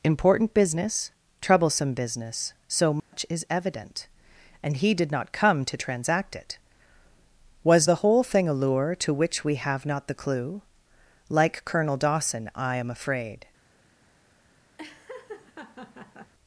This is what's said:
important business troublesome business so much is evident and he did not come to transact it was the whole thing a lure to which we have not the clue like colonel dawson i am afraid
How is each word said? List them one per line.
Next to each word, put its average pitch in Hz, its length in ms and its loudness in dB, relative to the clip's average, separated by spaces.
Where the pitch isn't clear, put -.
important 185 520 4
business 190 560 0
troublesome 160 520 4
business 117 600 -6
so 160 240 2
much - 380 -6
is 165 220 -6
evident 160 560 -6
and 143 140 -2
he 202 180 2
did 165 160 0
not 135 200 -4
come 180 340 2
to - 120 -6
transact 143 580 -4
it - 220 -14
was 165 220 6
the 170 120 4
whole 214 300 4
thing 190 240 2
a 151 60 0
lure 135 440 0
to - 160 -2
which 156 300 0
we 147 120 0
have 139 320 -4
not 143 200 -4
the 143 60 -6
clue 139 480 -4
like 156 360 0
colonel 156 320 0
dawson 147 580 -2
i 127 220 -4
am 120 140 -4
afraid 120 560 -6